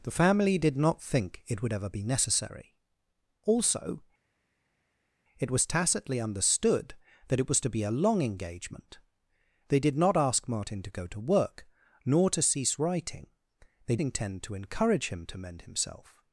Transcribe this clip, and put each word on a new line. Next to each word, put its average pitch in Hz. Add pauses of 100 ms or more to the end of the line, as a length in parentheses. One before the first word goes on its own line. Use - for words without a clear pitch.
The -
family 196
did 151
not 151
think -
it 101
would 113
ever 101
be 101
necessary. - (680)
Also, - (1400)
it 123
was 127
tacitly 156
understood 110 (320)
that 123
it 135
was 139
to 127
be 107
a 104
long 185
engagement. 90 (680)
They 139
did 139
not 175
ask 139
Martin 107
to 95
go 90
to 104
work, 143 (380)
nor 165
to 170
cease -
writing. 156 (600)
They 117
intend 107
to 104
encourage 165
him 85
to -
mend 90
himself. - (100)